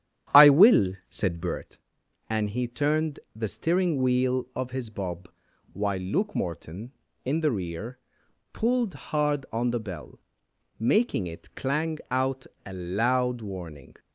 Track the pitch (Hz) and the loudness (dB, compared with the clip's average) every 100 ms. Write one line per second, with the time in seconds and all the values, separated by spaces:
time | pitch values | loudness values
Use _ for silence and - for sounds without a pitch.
0 | _ _ _ 139 147 143 226 175 92 95 | _ _ _ 8 8 8 8 6 2 -4
1 | _ - 95 85 90 73 - - _ _ | _ -2 0 -2 -4 -4 -8 -20 _ _
2 | _ _ _ 110 104 113 120 - 147 156 | _ _ _ -2 -2 -2 -4 -2 0 0
3 | 160 143 _ 110 107 - - 180 185 143 | -2 -6 _ -6 -4 -2 0 2 2 2
4 | 127 123 127 127 123 - 127 127 117 101 | 2 2 2 0 -4 -6 -4 -6 -6 -4
5 | 92 87 92 _ _ _ _ 98 101 95 | -4 -6 -10 _ _ _ _ -2 -2 0
6 | 92 139 214 - 90 82 - 87 123 _ | 0 -2 0 -2 -2 -4 -8 -8 -8 _
7 | _ _ 127 160 151 107 87 82 110 131 | _ _ -4 0 0 0 -2 -6 -8 -12
8 | _ _ _ _ _ - 226 254 220 147 | _ _ _ _ _ -2 0 0 -2 -6
9 | - 151 147 147 - 113 123 117 104 80 | -6 -2 0 -2 -4 -2 0 -2 -4 -8
10 | 62 - _ _ _ _ _ _ 113 190 | -10 -18 _ _ _ _ _ _ 2 2
11 | 240 127 87 82 - - - 147 165 156 | 2 -2 -2 -6 -12 -6 -2 -2 -2 -6
12 | - 131 131 131 - _ 98 95 87 98 | -4 -2 0 -4 -12 _ -10 -6 -4 0
13 | 120 127 127 123 104 92 85 73 65 - | 2 2 0 -2 -6 -6 -6 -10 -14 -20
14 | _ | _